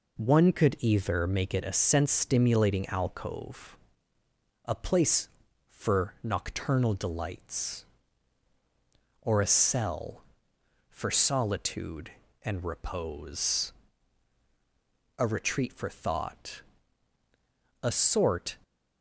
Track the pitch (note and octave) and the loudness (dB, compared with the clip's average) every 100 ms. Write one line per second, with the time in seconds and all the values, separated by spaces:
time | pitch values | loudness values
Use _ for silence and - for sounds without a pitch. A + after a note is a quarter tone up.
0 | _ - A2 D3+ F3+ - D3 - A#2 G#2 | _ -6 4 6 6 6 2 4 2 2
1 | G2 F2 F2 G2 F#2 F#2 E2+ - - C#3+ | 2 0 0 0 0 -2 -2 -2 2 2
2 | C#3+ - - B2+ B2 A2+ G#2 F#2+ - F#2 | 2 0 2 4 6 4 4 2 -4 -4
3 | F2+ - - D#2+ D#2 - - - _ _ | -4 -6 -8 -8 -10 -14 -18 -20 _ _
4 | _ _ _ _ _ _ - A#2 - F#3 | _ _ _ _ _ _ -6 -6 0 2
5 | D#3+ - - _ _ _ _ _ - G2 | 4 2 -4 _ _ _ _ _ 0 2
6 | F#2 - A2+ F#2+ - - - C3 A#2+ G2 | 0 -6 -6 -4 -6 -8 0 2 2 0
7 | F2+ E2 E2 - - - - - - _ | -4 -4 -6 -10 -12 -10 -8 -10 -18 _
8 | _ _ _ _ _ _ _ _ _ _ | _ _ _ _ _ _ _ _ _ _
9 | _ _ A2 G#2 F#2+ - - B2+ G#2 D#2 | _ _ 0 2 4 2 2 0 -2 -4
10 | D#2+ - - _ _ _ _ _ _ - | -10 -14 -20 _ _ _ _ _ _ -6
11 | - - - C3+ A2 F#2+ - - F2+ D#2+ | -2 0 2 0 0 -2 -4 -6 -8 -10
12 | - - _ _ A2+ F#2+ F2+ D#2 - F2+ | -12 -20 _ _ -6 -4 -4 -6 -8 -6
13 | E2 D2 D2+ D2+ - - - - _ _ | -6 -8 -10 -6 -4 -2 -4 -10 _ _
14 | _ _ _ _ _ _ _ _ _ _ | _ _ _ _ _ _ _ _ _ _
15 | _ - A#2 G#2 - - B2 - F#2 - | _ -4 -2 0 -2 -4 -4 -6 -10 -6
16 | - D#2+ - - - - - _ _ _ | -4 -4 -6 -10 -16 -16 -20 _ _ _
17 | _ _ _ _ _ _ _ _ A#2+ - | _ _ _ _ _ _ _ _ -4 0
18 | - A3 D3 F2 - - _ _ _ _ | 0 4 2 2 -6 -14 _ _ _ _